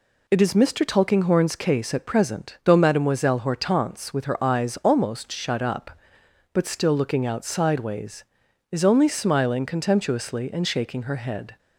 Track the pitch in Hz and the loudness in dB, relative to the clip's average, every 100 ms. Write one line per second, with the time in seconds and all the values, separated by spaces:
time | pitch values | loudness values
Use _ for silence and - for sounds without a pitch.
0 | _ _ _ 190 196 196 277 - 302 202 | _ _ _ 2 4 4 2 2 0 0
1 | 190 196 180 170 165 - - 131 113 135 | 2 2 4 4 2 0 0 0 0 -6
2 | - 226 147 107 - - - 175 160 147 | 0 0 0 -4 -12 -4 4 6 6 2
3 | 143 135 143 127 123 123 - 175 107 - | 0 0 0 0 -2 -4 -2 0 -2 -8
4 | - 139 143 - 131 123 120 - 208 285 | -8 -6 -4 -2 0 0 -2 0 2 2
5 | 123 123 - - - 117 123 - - - | 0 -4 -12 -10 -4 -2 -2 -4 -10 -20
6 | _ _ _ _ _ - - - 165 147 | _ _ _ _ _ -4 -4 -2 0 0
7 | 135 139 123 113 - - 160 147 113 104 | 0 -2 -2 -4 -6 -2 0 0 -4 -8
8 | 113 - _ _ _ _ _ 170 185 247 | -10 -16 _ _ _ _ _ 0 4 6
9 | 294 - 202 143 127 123 135 170 196 196 | 4 2 0 2 2 -2 -4 -4 0 0
10 | 170 120 - 120 127 170 175 135 117 127 | 2 -4 -4 -8 -6 -4 -2 -2 -4 -6
11 | 120 139 123 104 113 - _ | -6 -6 -6 -8 -10 -20 _